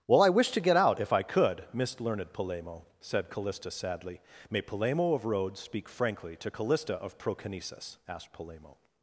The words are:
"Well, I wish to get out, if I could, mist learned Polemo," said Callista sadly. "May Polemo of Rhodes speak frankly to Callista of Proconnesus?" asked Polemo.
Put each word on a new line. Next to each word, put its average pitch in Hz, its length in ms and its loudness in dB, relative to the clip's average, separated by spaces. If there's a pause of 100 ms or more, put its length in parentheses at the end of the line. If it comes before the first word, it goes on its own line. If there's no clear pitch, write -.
"Well, 131 140 8
I 196 80 8
wish 214 220 4
to - 80 0
get 175 160 4
out, 160 260 6
if 101 120 0
I 98 100 4
could, 110 500 2
mist 120 280 -4
learned 107 320 -4
Polemo," 85 540 -6 (140)
said 98 300 -2
Callista 98 400 -6
sadly. 90 500 -8 (300)
"May 104 120 0
Polemo 147 520 0
of 113 120 -2
Rhodes 98 340 -2
speak - 280 -8
frankly 98 500 -4
to 110 120 -8
Callista 113 460 -2
of 90 240 -10
Proconnesus?" - 880 -8
asked 87 260 -12
Polemo. 80 460 -16 (240)